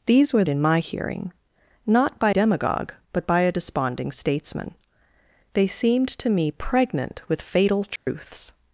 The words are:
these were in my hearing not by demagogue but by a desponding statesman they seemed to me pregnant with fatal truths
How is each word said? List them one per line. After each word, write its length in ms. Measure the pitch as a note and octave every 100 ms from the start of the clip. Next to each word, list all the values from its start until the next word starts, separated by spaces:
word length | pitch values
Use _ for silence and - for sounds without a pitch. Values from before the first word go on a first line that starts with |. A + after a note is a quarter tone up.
these 280 | - B3 C#4+
were 100 | A3 E3+
in 120 | C#3+
my 200 | D3+ E3
hearing 520 | - - - - F3+ _ _ _ _ _ -
not 340 | A3+ C#4+ -
by 120 | G#3+
demagogue 640 | G3 A3 F3+ - - - - _
but 120 | F3
by 160 | - F3
a 100 | F3+
desponding 600 | F3 - - C3 B2 C3
statesman 640 | - - C#3+ - - - - _ _ _ _ _ _ _
they 140 | G3 G3
seemed 420 | - A#3 B3 C4
to 200 | - A#3
me 220 | G3 D3+
pregnant 680 | - - B3+ B3+ C#3+ B2+ - -
with 140 | D#3+
fatal 420 | - E3+ G3 G3+
truths 720 | G3+ - - - - - - _ _